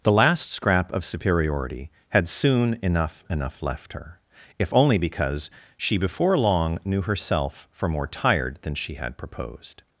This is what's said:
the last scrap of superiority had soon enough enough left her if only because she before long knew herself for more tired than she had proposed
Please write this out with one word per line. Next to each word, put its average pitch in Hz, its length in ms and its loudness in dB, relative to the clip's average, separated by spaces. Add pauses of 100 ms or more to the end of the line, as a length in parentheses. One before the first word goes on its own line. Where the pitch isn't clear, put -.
the 107 80 4
last 127 400 4
scrap 92 400 2
of 92 140 -4
superiority 73 840 -2 (180)
had 90 180 2
soon 120 540 0
enough 85 480 0
enough 71 320 -4
left 69 320 -6
her - 260 -14 (380)
if - 160 -2
only 131 240 6
because 73 540 -2 (260)
she - 200 -2
before 160 420 0
long 85 440 2
knew 98 200 0
herself 87 680 -4
for - 160 -4
more 73 200 -2
tired 69 560 -2
than 76 100 -4
she - 220 -8
had 65 200 -10
proposed - 680 -12 (160)